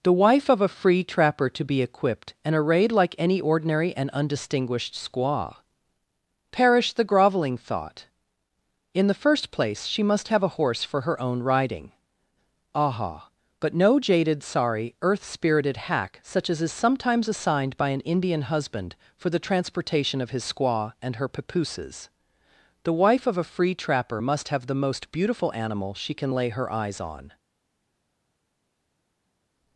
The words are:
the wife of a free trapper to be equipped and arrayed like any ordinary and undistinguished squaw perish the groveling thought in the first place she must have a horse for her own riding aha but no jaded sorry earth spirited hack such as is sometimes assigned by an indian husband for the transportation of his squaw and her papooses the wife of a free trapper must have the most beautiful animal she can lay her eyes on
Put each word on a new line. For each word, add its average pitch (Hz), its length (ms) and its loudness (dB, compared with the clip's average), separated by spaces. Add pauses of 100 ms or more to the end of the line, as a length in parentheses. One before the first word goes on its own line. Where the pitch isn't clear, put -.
the 180 80 4
wife 208 380 6
of 233 120 4
a 202 60 4
free 180 360 2
trapper 151 480 2
to - 120 -6
be 135 200 0
equipped - 500 -4 (100)
and 156 120 0
arrayed 165 360 2
like 190 280 2
any 180 200 2
ordinary 160 560 0
and 135 140 -2
undistinguished 139 880 -4
squaw 127 640 -4 (920)
perish 247 420 4
the 233 100 0
groveling 190 520 4
thought 82 520 -8 (880)
in 190 100 4
the 202 80 2
first - 380 0
place 107 340 -2
she - 160 -4
must 208 280 0
have 214 120 2
a 185 160 -2
horse 127 260 0
for - 180 -4
her 151 200 -4
own 123 220 -2
riding 127 480 0 (840)
aha 117 560 -4 (300)
but 156 160 -4
no 208 240 4
jaded 160 440 2
sorry 117 640 -2
earth 190 220 0
spirited 147 500 0
hack 117 480 -4
such - 260 -2
as 160 120 -2
is 165 100 0
sometimes 240 560 0
assigned 147 500 0
by 143 120 0
an 135 120 0
indian 170 420 0
husband 120 520 -4 (220)
for - 120 -2
the 165 120 0
transportation 170 800 0
of 120 100 -6
his 127 140 -4
squaw 113 480 0 (100)
and 127 140 -4
her 131 100 -4
papooses - 840 -6 (760)
the 170 80 0
wife 202 340 4
of 202 100 0
a 180 60 -2
free 180 320 0
trapper 123 460 -2
must 139 300 -2
have 127 180 -2
the 135 80 -2
most 135 360 -2
beautiful 185 440 -2
animal 104 400 -4
she - 180 -8
can 135 200 -4
lay 127 180 0
her 117 200 -4
eyes 104 300 -4
on 76 340 -12 (2500)